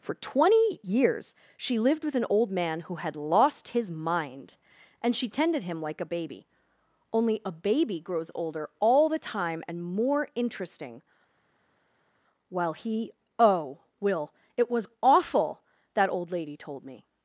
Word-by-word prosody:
For - - -6
twenty 395 +7 +4
years 255 - +1 0.2
she 250 -3 -1
lived 280 +8 +2
with 300 -2 -3
an 245 - +2
old 210 +1 +3
man 170 -3 -2
who 175 +2 -9
had 160 -3 -6
lost 170 - +3
his 235 -6 -2
mind, 160 -4 -4 0.4
and 240 +1 +1
she 245 +1 0
tended 305 +3 +1
him 170 -2 -6
like 155 -1 -6
a - - -3
baby 170 -2 -7 0.7
only 225 -1 +2
a 190 - -5
baby 200 - 0
grows 165 0 -5
older 160 -2 -5
all 265 +9 +6
the 315 0 -1
time 170 - -4
and 170 0 -8
more 245 +12 0
interesting, 185 - -6 1.5
while 175 -3 -2
he 225 +5 -5 0.3
oh, 175 - +4 0.2
Will, 195 -8 -1 0.2
it 240 -1 +3
was 235 -5 -2
awful! 270 +9 +4 0.3
That 195 -2 +4
old 175 -1 -4
lady 160 -5 -5
told 145 -3 -13
me." 130 -1 -17
195 Hz, 155 wpm, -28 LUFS, 165-240 Hz, 1.5 s, all